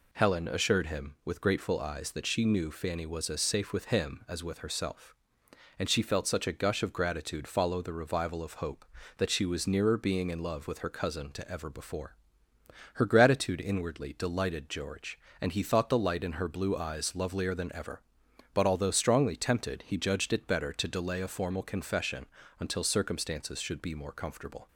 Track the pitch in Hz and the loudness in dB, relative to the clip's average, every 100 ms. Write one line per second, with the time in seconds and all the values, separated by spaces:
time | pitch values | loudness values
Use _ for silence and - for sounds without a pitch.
0 | _ - 107 87 85 - - 98 78 76 | _ 2 2 2 -2 -2 2 2 2 -6
1 | 71 - - - 101 95 - 85 76 73 | -8 -10 -8 0 2 2 0 -2 -2 -6
2 | 73 78 - - 113 104 78 - 90 85 | -8 -6 -2 0 2 2 0 -4 -4 -4
3 | 80 82 80 76 - 104 98 95 - 113 | -6 -6 -4 -2 0 0 0 -4 0 0
4 | 73 - - 85 85 78 - - 76 - | 0 -8 -8 -8 -6 -8 -6 -4 -4 -6
5 | - _ _ _ _ - - - 95 - | -18 _ _ _ _ -20 -20 -6 0 2
6 | - 98 - 101 - 87 98 104 101 - | 2 0 2 0 -2 0 0 2 -2 0
7 | 87 80 - 78 73 - 87 90 87 82 | -2 -2 -6 -8 -2 0 2 0 -4 -8
8 | 80 85 85 85 80 - 80 69 - - | -2 -2 -2 -4 -8 -6 -6 -6 -16 -20
9 | - - - - 95 87 - 98 107 113 | -20 -2 0 2 2 2 2 4 4 4
10 | 98 95 90 85 85 76 80 82 82 - | 2 0 0 -2 -4 -4 -6 -6 -8 -2
11 | 90 78 73 - - 90 78 - - 78 | -4 -4 -8 -10 -8 -8 -8 -10 -8 -8
12 | 73 - _ _ _ _ - - - - | -8 -16 _ _ _ _ -20 -20 -20 0
13 | 107 110 127 131 - 90 98 98 85 76 | 6 10 10 8 0 -2 -2 -2 -2 -6
14 | 73 - 90 90 95 82 71 - 71 - | -10 -4 -2 0 0 -2 -6 -8 -8 -10
15 | - - - - 92 101 - 113 - 123 | -12 -14 -18 -4 0 0 4 4 4 2
16 | 95 87 87 82 90 85 95 90 82 78 | 2 0 -4 -4 -4 -2 0 0 -2 -4
17 | - 90 92 95 92 90 87 87 - - | -4 -2 -2 0 -2 -2 -4 -6 -8 -10
18 | _ _ _ - _ - 98 92 98 - | _ _ _ -20 _ 4 6 6 4 4
19 | - 120 131 82 - 120 - - - 92 | 6 6 6 2 2 2 0 -8 -4 -2
20 | 98 98 - 110 - 85 73 - 85 90 | 2 0 2 0 2 0 0 -4 -4 -2
21 | 90 90 92 - 90 92 - 98 - 95 | -2 -2 -4 -2 -2 -2 -2 -6 -2 -2
22 | - 65 - - - - - 95 85 104 | -2 -6 -12 -20 -20 -8 -4 -2 0 0
23 | 98 87 - 76 - - - 78 85 76 | 0 -4 -4 -6 -6 -8 -6 -4 -4 -6
24 | 71 - 82 - - - - | -8 -8 -10 -8 -12 -12 -16